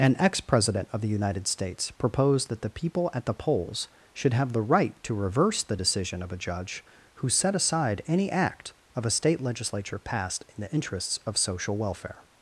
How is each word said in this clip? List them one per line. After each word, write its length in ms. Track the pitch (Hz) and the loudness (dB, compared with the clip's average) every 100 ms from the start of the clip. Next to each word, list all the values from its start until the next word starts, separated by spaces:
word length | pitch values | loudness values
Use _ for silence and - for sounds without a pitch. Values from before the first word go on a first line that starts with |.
An 140 | 135 127 | 6 6
ex 240 | 185 - | 4 2
President 480 | - 120 104 98 - | 2 4 4 0 -2
of 100 | 110 | -2
the 60 | 107 | 0
United 380 | 107 101 98 | 2 0 0
States 460 | 95 - 95 90 - | -4 -4 -6 -6 -8
proposed 580 | - 123 - 139 139 - | -2 0 4 4 4 0
that 140 | 113 | -4
the 80 | 110 | -6
people 400 | - 170 180 175 | -4 -4 0 -2
at 140 | 127 - | -2 -4
the 80 | |
polls 540 | 104 - 135 95 113 - - - | -2 0 0 0 -6 -10 -14 -20
should 180 | - 139 | 0 2
have 220 | 120 135 | 2 2
the 80 | 117 | 0
right 320 | 110 180 151 - | 2 4 2 -4
to 100 | - | -4
reverse 500 | 107 98 110 196 214 | -2 0 4 2 2
the 140 | - | -2
decision 480 | 101 92 104 90 90 | -2 0 0 -4 -6
of 100 | 90 | -8
a 40 | 90 | -6
judge 480 | - 87 95 - - - - - | -6 -6 -8 -10 -16 -20 -20 -6
who 120 | 131 | 0
set 280 | - 190 196 | 2 2 2
aside 480 | - 165 135 101 - | 0 2 2 0 0
any 240 | 170 196 | 2 2
act 440 | - 170 - - - _ | 0 0 -2 -18 -18 _
of 120 | - 110 | -4 0
a 40 | |
state 320 | - 151 170 | 2 2 2
legislature 560 | 127 117 113 107 101 104 | -2 -4 -4 -4 -6 -8
passed 460 | - 117 92 - - | -4 -4 -4 -6 -10
in 80 | - | -10
the 100 | 104 | -4
interests 460 | 151 - 92 - - - | -4 -2 -6 -6 -6 -4
of 100 | 107 | -2
social 400 | - 90 - 104 | -2 -2 -2 -2
welfare. 420 | 104 90 - - - _ | -2 -4 -8 -14 -20 _